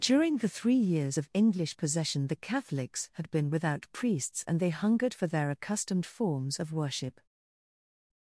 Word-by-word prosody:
During 295 +4 +5
the 225 -4 0
three 245 +7 +3
years 155 -8 +1
of 150 -2 -2
English 190 - +3
possession 150 -3 0
the 160 - -2
Catholics 150 - -4
had 165 -2 -8
been 150 -3 +1
without 155 -2 -1
priests, 200 - -1
and 165 +1 +2
they 180 0 +2
hungered 225 +9 +2
for 185 - -1
their 155 -3 0
accustomed 185 +3 -2
forms 140 - -2
of 165 -2 -5
worship. 140 -4 -3
165 Hz, 160 wpm, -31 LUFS, 145-215 Hz, -, During